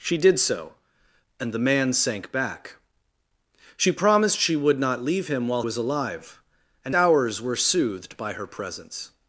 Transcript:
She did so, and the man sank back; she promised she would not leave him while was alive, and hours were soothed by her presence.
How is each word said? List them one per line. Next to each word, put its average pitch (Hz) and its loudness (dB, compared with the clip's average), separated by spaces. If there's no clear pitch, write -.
She 175 -2
did 180 6
so, 80 -2
and 117 -4
the 117 0
man 135 2
sank 110 -2
back; - -6
she - 2
promised 208 4
she 165 0
would 143 2
not 127 -2
leave 165 -2
him 131 -2
while 123 0
was 113 -4
alive, 120 -4
and 135 -6
hours 143 4
were 120 -4
soothed 107 -2
by 104 -6
her 101 -10
presence. 87 -12